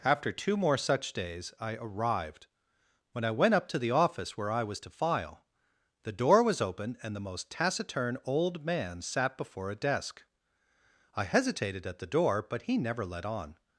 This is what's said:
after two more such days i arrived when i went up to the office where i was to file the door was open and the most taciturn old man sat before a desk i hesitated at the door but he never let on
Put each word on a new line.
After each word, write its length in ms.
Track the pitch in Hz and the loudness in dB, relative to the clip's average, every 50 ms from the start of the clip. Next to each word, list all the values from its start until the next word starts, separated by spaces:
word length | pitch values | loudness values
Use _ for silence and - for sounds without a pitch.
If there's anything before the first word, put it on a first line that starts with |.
| - | 4
after 280 | 135 147 143 - 120 | 4 2 4 2 -4
two 260 | 95 - - 196 208 | -4 -2 -2 0 0
more 200 | 208 190 156 139 | 2 4 4 2
such 360 | 127 - - 139 - - - - | 2 4 0 0 0 0 -6 -6
days 400 | 117 92 87 85 87 87 - - _ | -6 -6 -6 -8 -10 -10 -12 -10 _
i 160 | 113 110 113 | -6 -6 -6
arrived 680 | 113 117 110 98 101 113 120 113 95 82 78 78 - - _ _ _ _ _ _ _ _ _ _ _ _ _ | -6 -8 -8 -4 0 0 2 2 0 -2 -4 -10 -14 -20 _ _ _ _ _ _ _ _ _ _ _ _ _
when 140 | _ 123 113 | _ -2 -2
i 60 | 113 | 0
went 220 | 110 117 170 226 220 | 2 4 4 6 6
up 140 | 180 - - | 4 2 0
to 100 | - 143 | -4 -2
the 120 | 120 117 | 0 2
office 480 | 120 151 170 160 - - 92 - - - | 4 4 4 4 2 -4 -8 -8 -6 -4
where 120 | 104 104 | -2 0
i 140 | 110 120 117 | 0 0 -2
was 160 | 104 101 - | -2 -6 -8
to 100 | - - | -10 -14
file 540 | - - 156 165 165 117 85 71 71 - _ _ _ _ _ _ _ _ _ _ _ _ _ | -4 -2 0 0 2 0 -2 -6 -12 -18 _ _ _ _ _ _ _ _ _ _ _ _ _
the 80 | 110 | -8
door 300 | 98 95 127 139 185 220 | -2 2 6 8 8 8
was 200 | 240 233 185 - | 8 4 2 0
open 340 | 107 95 90 - 101 117 123 - | -2 -2 -2 -6 -6 -8 -8 -8
and 120 | - 110 104 | -8 -8 -6
the 120 | 101 101 | -6 -6
most 240 | 95 92 90 - _ | -6 -8 -8 -10 _
taciturn 680 | - - 160 185 - - 202 - - 139 123 120 123 131 _ | -4 0 0 0 0 -2 -8 -4 -4 -2 -2 -2 -4 -4 _
old 400 | 131 135 156 175 180 175 170 143 | 0 0 2 2 0 -2 -4 -4
man 380 | 165 175 156 107 87 87 87 | -2 -2 -2 -2 -4 -6 -8
sat 340 | 90 - - 143 127 131 - | -8 -4 0 0 0 0 -2
before 340 | - 139 - - - 95 95 | -4 -10 -8 -6 -6 -6 -6
a 120 | 104 110 | -4 -2
desk 420 | - 143 135 98 - - - - - _ _ _ _ _ _ _ _ _ _ _ _ _ _ _ _ _ _ | 0 0 0 0 -2 -8 -14 -16 -20 _ _ _ _ _ _ _ _ _ _ _ _ _ _ _ _ _ _
i 80 | 104 101 | -4 -2
hesitated 600 | 92 - 240 262 262 202 - - 98 95 95 87 | 4 2 2 4 2 -2 -2 -4 -4 -4 -6 -8
at 120 | 95 87 - | -8 -8 -8
the 80 | 95 | -8
door 360 | 85 - 156 175 135 98 104 | -2 0 2 2 4 2 0
but 200 | 107 - 120 113 | -2 -4 -8 -6
he 160 | - - 254 240 | -2 -2 0 0
never 260 | 127 113 117 123 104 | 0 -2 -2 -4 -4
let 220 | 87 90 87 87 | -6 -6 -6 -6
on 320 | 104 113 107 82 76 78 _ _ _ _ | -6 -6 -6 -8 -10 -14 _ _ _ _